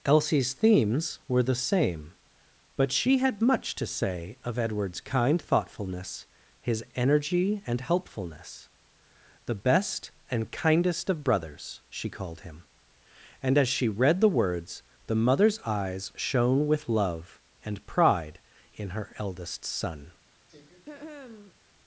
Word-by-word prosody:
Elsie's 145 -3 +3
themes 160 - +3
were 125 -2 +3
the 130 +2 +1
same, 120 - 0 0.6
but 135 -1 +1
she 260 - +4
had 260 -5 +1
much 255 +4 +2
to - - -3
say 90 +2 -4
of 120 -1 -5
Edward's 105 -6 -2
kind 135 +5 +1
thoughtfulness, 95 - -3 0.4
his 115 -2 -2
energy 150 +10 +2
and 120 +1 -2
helpfulness; 110 - -5 0.7
"the 120 - -3
best 130 - +1 0.2
and 115 -3 -3
kindest 170 +3 +2
of 160 -6 -1
brothers," 85 - -2
she - - -5
called 85 -3 -9
him, 80 -1 -15 0.8
and 135 +2 +3
as 135 -3 +5
she 125 -2 +1
read 130 - +3
the 215 - +8
words 90 - -2 0.2
the 110 - 0
mother's 140 - +4
eyes 95 -3 -3
shone 130 +3 +2
with 150 -1 0
love 90 -7 -2 0.3
and 105 -2 -7
pride 80 -1 +2 0.3
in 100 -3 -8
her 105 +2 -7
eldest 90 -4 -7
son. 75 -3 -5
120 Hz, 125 wpm, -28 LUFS, 95-150 Hz, 0.8 s, the